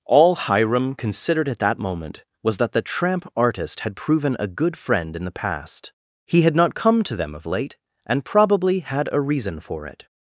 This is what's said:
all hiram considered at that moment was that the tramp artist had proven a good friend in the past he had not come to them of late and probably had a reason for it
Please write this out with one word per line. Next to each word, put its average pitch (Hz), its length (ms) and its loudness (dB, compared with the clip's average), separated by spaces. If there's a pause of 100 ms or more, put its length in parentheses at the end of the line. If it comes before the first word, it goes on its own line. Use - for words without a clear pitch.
all 160 300 6
hiram 120 600 0
considered 143 540 -2
at 127 100 -6
that 107 200 0
moment 87 460 -6 (200)
was 107 160 0
that 117 140 0
the 113 100 0
tramp 180 540 -4
artist 113 460 0
had 101 140 -6
proven 143 440 0
a 101 80 -2
good 160 280 -2
friend 85 400 -2
in 85 100 -6
the 90 60 -6
past - 600 -8 (340)
he 170 160 4
had 156 140 4
not 170 180 4
come 226 300 2
to 113 120 -4
them 76 200 -4
of 78 100 -14
late 101 320 -4 (280)
and 131 200 -2
probably 190 540 2
had 139 320 -4
a 143 100 0
reason 113 380 -2
for 76 260 -10
it - 200 -16 (200)